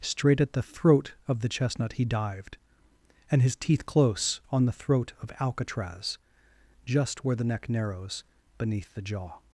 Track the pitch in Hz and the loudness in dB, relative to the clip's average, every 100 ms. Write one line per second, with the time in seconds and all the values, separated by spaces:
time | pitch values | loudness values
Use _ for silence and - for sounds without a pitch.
0 | - - 143 143 143 131 - - 170 143 | -6 0 4 4 2 0 -6 2 6 6
1 | 143 - - 123 117 - 123 - 113 - | 4 -12 -4 -2 -2 -2 -4 -2 -4 -2
2 | 120 110 107 95 - - _ _ _ _ | -2 0 -4 -8 -14 -20 _ _ _ _
3 | _ _ _ 143 127 - - 151 - 156 | _ _ _ 4 4 2 0 0 2 4
4 | 131 101 - - _ 131 123 - - 131 | 4 2 -4 -4 _ 2 2 0 0 0
5 | 120 - 113 - 135 - 123 - 92 90 | 0 -10 -14 -4 -4 -4 -6 -6 -8 -8
6 | - - _ _ _ _ _ _ - 135 | -10 -10 _ _ _ _ _ _ -2 0
7 | 131 - 131 120 117 113 - 117 107 92 | 0 -4 -4 0 -2 -2 -2 -2 -2 -6
8 | 98 - _ _ _ _ 113 104 - - | -10 -12 _ _ _ _ -4 -4 -6 -12
9 | 98 104 90 - _ | -8 -8 -8 -14 _